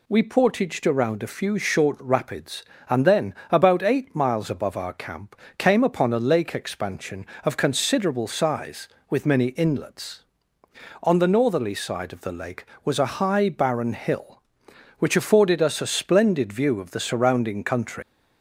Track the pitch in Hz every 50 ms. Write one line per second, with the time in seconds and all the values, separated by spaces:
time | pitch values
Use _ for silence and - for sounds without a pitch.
0 | _ _ 196 226 220 220 - 262 254 226 - - 202 156 - - - 170 143 135
1 | 123 110 110 104 113 - - - 196 202 214 190 - - - 165 151 147 135 -
2 | 139 127 131 127 120 - 101 80 80 - - - - _ - - - - 123 127
3 | 135 175 202 196 160 98 - - - - - 165 175 185 180 175 190 202 262 277
4 | 254 - _ 151 139 127 117 110 98 - 107 90 104 98 - 98 90 90 87 -
5 | - - 85 78 101 - - _ - - _ - - 185 202 220 269 247 247 -
6 | 139 117 120 117 117 131 160 170 165 - - 127 - - - _ 107 98 95 92
7 | - - 101 95 98 - - - - 156 - - - 147 135 - - - 277 277
8 | 202 170 127 123 113 101 - - 165 156 143 110 76 71 - - - _ _ _
9 | _ _ 156 135 - 151 143 127 123 127 - - 165 160 143 101 - - _ -
10 | - - - - _ _ _ _ _ _ _ _ _ _ _ - - - - -
11 | - 165 175 180 175 180 190 220 254 247 180 151 120 104 98 - - - 101 87
12 | 90 85 - 85 - 92 90 85 85 85 95 - - _ - - _ 151 135 139
13 | 135 120 - - 196 190 196 202 202 196 151 - 139 127 123 120 120 120 110 -
14 | - - 139 - - - - _ _ _ _ _ _ - - - - - _ _
15 | - 151 - 175 - - 214 214 208 185 180 151 160 147 - - 143 - - -
16 | - - 170 196 226 220 185 143 120 101 101 117 139 147 120 98 92 87 - 113
17 | - - 127 117 123 127 127 123 117 110 101 104 95 - 127 120 110 - - -
18 | - _ _ _ _ _ _ _